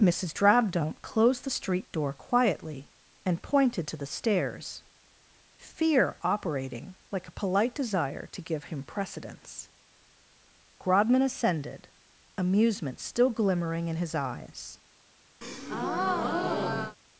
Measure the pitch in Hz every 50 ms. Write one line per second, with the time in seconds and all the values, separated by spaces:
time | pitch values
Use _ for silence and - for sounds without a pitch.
0 | 220 180 170 - - 160 - - 202 202 220 247 233 196 170 175 151 156 - -
1 | - - - 226 220 247 269 - - 277 - - - - 180 185 - _ - 160
2 | 151 139 135 - - - 240 240 254 214 147 - - 160 147 135 139 - _ _
3 | _ _ _ _ _ 190 170 - - - - 277 277 247 - - 160 - - 143
4 | 143 - - - - 226 208 180 143 123 110 - 156 - - - - _ _ _
5 | _ _ _ _ _ _ _ _ _ _ _ _ - - - - 320 320 311 269
6 | 180 143 139 - - 175 196 208 - 185 147 135 131 131 123 117 147 175 185 _
7 | _ _ - 185 - - _ - - 185 180 196 226 247 - - 269 220 202 175
8 | 147 135 151 - - - - - 165 - 165 147 - - 160 139 143 - - 208
9 | 196 - - 175 - 107 - - - - - - - - _ _ _ _ _ _
10 | _ _ _ _ _ _ _ _ _ _ _ _ _ _ _ _ - 185 180 196
11 | 220 226 247 262 269 269 - - - 202 170 156 139 120 - - - - _ _
12 | _ _ _ _ _ _ _ - 180 180 190 208 226 233 208 - - 135 123 -
13 | - - - 233 240 262 220 - 214 196 185 175 170 165 165 170 170 165 165 165
14 | 175 156 - 151 139 127 123 131 127 - - - - - - - _ _ _ _
15 | _ _ _ _ _ _ _ _ - - - - 269 277 - - - 359 349 359
16 | 370 381 359 349 - - 320 339 349 - - - - 220 226 226 220 214 - _
17 | _ _ _